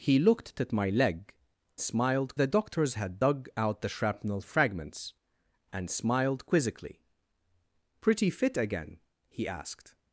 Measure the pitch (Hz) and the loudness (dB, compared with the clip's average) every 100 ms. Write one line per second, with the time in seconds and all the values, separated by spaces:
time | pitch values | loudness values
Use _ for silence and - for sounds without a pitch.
0 | - 135 185 226 - - 123 107 98 104 | 4 6 6 4 -2 -6 -2 0 2 2
1 | 123 82 101 _ _ _ _ - - 113 | 2 0 -10 _ _ _ _ -12 -4 0
2 | 127 135 135 - 139 202 208 - 147 113 | 2 0 -2 0 2 2 0 0 0 0
3 | 98 95 131 143 127 - 110 104 101 - | -6 0 2 2 -4 -2 -2 -2 -6 -2
4 | 107 104 107 101 - 160 135 92 73 - | -2 -2 -4 -4 -2 2 2 0 -8 -12
5 | - _ _ _ _ _ _ 95 90 - | -14 _ _ _ _ _ _ -6 -4 -2
6 | 113 123 131 135 - 170 117 - 71 - | 0 2 0 -2 0 0 0 -6 -16 -16
7 | _ _ _ _ _ _ _ _ _ _ | _ _ _ _ _ _ _ _ _ _
8 | - 220 190 - 262 143 110 92 78 87 | 0 2 0 2 0 0 -2 -4 -8 -16
9 | _ _ _ - 104 87 - - - _ | _ _ _ -6 -6 -6 -10 -16 -20 _
10 | _ | _